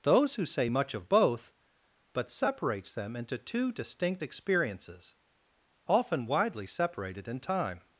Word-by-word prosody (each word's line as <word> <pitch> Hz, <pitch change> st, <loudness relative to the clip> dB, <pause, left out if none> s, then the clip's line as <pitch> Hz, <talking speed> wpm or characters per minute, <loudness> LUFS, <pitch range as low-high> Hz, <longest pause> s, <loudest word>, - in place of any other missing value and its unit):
Those 275 Hz, +1 st, +6 dB
who 190 Hz, -, -1 dB
say 120 Hz, -, +1 dB
much 135 Hz, +4 st, +1 dB
of 95 Hz, -5 st, -8 dB
both, 120 Hz, -1 st, +5 dB, 0.6 s
but -, -, -3 dB
separates 95 Hz, -2 st, -1 dB
them 105 Hz, +3 st, -6 dB
into 120 Hz, +1 st, -5 dB
two 245 Hz, -, -2 dB
distinct 185 Hz, -4 st, -3 dB
experiences, 95 Hz, -, -2 dB, 0.7 s
often 120 Hz, -, +3 dB
widely 150 Hz, -, +1 dB
separated 100 Hz, -, -3 dB
in 125 Hz, +3 st, -5 dB
time. 155 Hz, -, -2 dB
125 Hz, 135 wpm, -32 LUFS, -, 0.7 s, Those